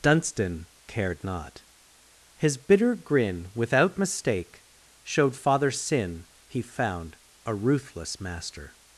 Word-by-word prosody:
Dunstan 145 - +2 0.2
cared 95 -7 -4
not; 90 -5 -8 0.7
his 150 -3 +2
bitter 200 - +5
grin, 105 - 0
Without 165 +11 +3
mistake, 195 - -1 0.4
showed 140 -4 +2
Father 140 +1 +3
Sin 120 - -2 0.2
He - - -4
found 85 -3 -4 0.3
a 115 - -3
ruthless 110 - -1
master. 85 -3 -9
120 Hz, 105 wpm, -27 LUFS, 90-145 Hz, 0.7 s, bitter